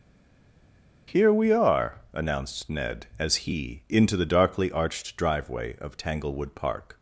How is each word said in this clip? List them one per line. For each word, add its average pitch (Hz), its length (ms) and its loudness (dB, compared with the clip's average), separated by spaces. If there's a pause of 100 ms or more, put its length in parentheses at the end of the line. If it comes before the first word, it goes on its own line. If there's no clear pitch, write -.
(1120)
"Here 208 220 6
we 220 180 4
are!" 92 500 2 (120)
announced 73 560 -4
Ned 60 380 -6 (120)
as - 280 -2
he 65 420 -6
into 110 260 4
the 87 120 0
darkly 90 480 2
arched - 460 -4
driveway 71 600 -4
of - 220 -12
Tanglewood 71 580 -6
Park. - 360 -6 (120)